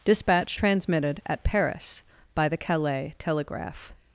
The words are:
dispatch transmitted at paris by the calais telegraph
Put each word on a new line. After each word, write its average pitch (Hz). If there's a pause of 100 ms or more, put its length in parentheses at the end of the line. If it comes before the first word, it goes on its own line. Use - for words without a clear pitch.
dispatch 190
transmitted 170
at -
paris - (320)
by 156
the 156
calais 151
telegraph - (220)